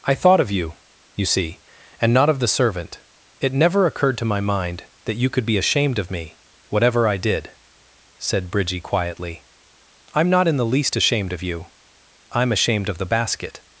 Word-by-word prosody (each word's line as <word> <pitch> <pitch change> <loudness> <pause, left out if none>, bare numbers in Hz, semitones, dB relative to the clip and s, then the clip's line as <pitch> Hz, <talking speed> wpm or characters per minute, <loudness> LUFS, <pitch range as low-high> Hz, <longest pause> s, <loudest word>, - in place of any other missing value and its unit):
"I 140 - +2
thought 185 +5 +6
of - - +1
you, 90 -5 -3 0.4
you 100 - -2
see, 90 -2 0 0.4
and 115 +1 +3
not 130 +4 +5
of 150 -3 +1
the 120 - 0
servant. 105 -8 0 0.4
It 135 -1 -1
never 175 +7 +4
occurred 140 -6 0
to 115 - -4
my 105 -2 0
mind 95 -3 -3 0.2
that 110 -3 -3
you 125 +3 0
could 130 -3 -2
be 110 -2 +1
ashamed 135 +5 +2
of 95 -2 -5
me, 85 -4 -8 0.3
whatever 120 +2 +3
I 100 -2 +1
did!" 95 - -2 0.7
said 90 -3 -2
Bridgie 90 -3 -1
quietly. 85 -3 -5 0.7
"I'm 160 +4 +3
not 180 -1 +4
in 160 -4 +2
the 125 - +1
least 135 +4 +1
ashamed 100 -7 +2
of 90 - -7
you, 85 -2 -6 0.6
I'm 125 0 +1
ashamed 105 -1 +2
of 95 - -4
the 95 - -4
basket! 115 +5 -2
110 Hz, 185 wpm, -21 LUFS, 90-130 Hz, 0.7 s, thought